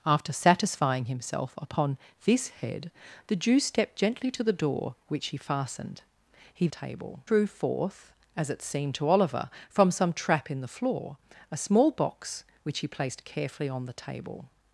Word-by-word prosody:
After 150 0 +3
satisfying 175 - +4
himself 125 0 -5
upon 145 -2 -1 0.3
this 245 +6 +5
head, 165 +3 -8 0.4
the 215 - +1
Jew 235 +9 +5
stepped 235 -5 +1
gently 235 +5 +1
to 245 - -3
the 225 - +4
door: 150 - -2
which 150 -1 -2
he 145 - -6
fastened. 140 -3 -5 0.5
He 175 - +2
table 155 0 -9
drew 210 +4 +4
forth: 190 -2 -4 0.2
as 160 -4 -1
it 145 - -5
seemed 145 -2 -3
to 150 -1 -1
Oliver, 190 -3 +4 0.2
from 200 -3 +6
some 180 0 +2
trap 160 -1 +1
in 135 -2 -4
the 130 - -7
floor: 245 - -3 0.3
a 155 - -6
small 230 - +6
box, - - -4 0.2
which 150 -3 -4
he 150 - -4
placed 135 -4 -5
carefully 145 0 -4
on 130 -1 -5
the 125 - -9
table. - - -11
155 Hz, 165 wpm, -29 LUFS, 140-200 Hz, 0.5 s, from